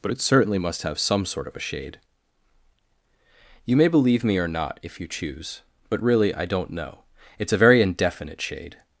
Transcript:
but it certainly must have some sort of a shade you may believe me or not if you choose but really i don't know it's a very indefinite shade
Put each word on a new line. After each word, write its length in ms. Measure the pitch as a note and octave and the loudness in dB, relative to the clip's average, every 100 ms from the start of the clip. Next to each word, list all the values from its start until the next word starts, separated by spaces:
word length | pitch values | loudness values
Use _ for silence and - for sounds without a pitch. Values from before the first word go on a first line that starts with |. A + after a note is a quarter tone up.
but 100 | G2+ | -6
it 100 | B2 | -4
certainly 360 | - C3 G#2 G2 | 2 4 4 0
must 240 | F2 - | -2 -4
have 180 | D#2+ D2+ | -6 -4
some 260 | - G2+ | -2 0
sort 220 | F#2 - C#2+ | -2 -6 -10
of 80 | |
a 40 | - | -10
shade 400 | - C#2+ C#2 - _ _ _ _ _ _ _ _ _ _ _ _ _ _ - - | -10 -8 -10 -16 _ _ _ _ _ _ _ _ _ _ _ _ _ _ -20 -14
you 100 | - | 0
may 120 | B2+ E3 | 4 6
believe 360 | E3 B2+ A#2+ | 6 4 2
me 140 | A2 F#2+ | 2 0
or 100 | E2+ | 0
not 320 | E2 D2+ - | -2 -4 -8
if 180 | D#2+ - | -14 -12
you 80 | E2+ | -12
choose 540 | - D#2 C#2+ - - _ _ _ | -8 -10 -10 -14 -16 _ _ _
but 120 | F#2+ | -2
really 320 | A#2+ A#2 G2+ | 2 4 2
i 120 | D#2 | 0
don't 260 | F2 F#2+ E2+ | -4 -4 -4
know 320 | E2+ C#2+ - _ _ - - | -8 -10 -14 _ _ -20 -8
it's 160 | G#2 | -4
a 40 | G2 | 4
very 240 | A2+ B2 | 6 6
indefinite 600 | G2 F2 F2+ - D2+ D#2 | 4 2 -2 -2 -14 -10
shade 360 | - D2 - - _ _ | -10 -10 -14 -20 _ _